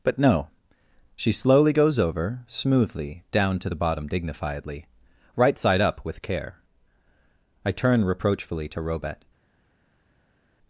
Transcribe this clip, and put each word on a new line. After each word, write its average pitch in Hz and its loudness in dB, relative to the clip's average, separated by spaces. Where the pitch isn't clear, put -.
But 123 0
no; 117 2
she - -2
slowly 143 4
goes 147 2
over, 92 -2
smoothly, 87 -2
down 95 0
to 95 -6
the 90 -4
bottom 78 -2
dignifiedly, 73 -6
right 131 2
side 98 2
up 95 0
with - -8
care. 76 -6
I 101 -2
turn 123 2
reproachfully 92 -2
to - -8
Robet. 80 -6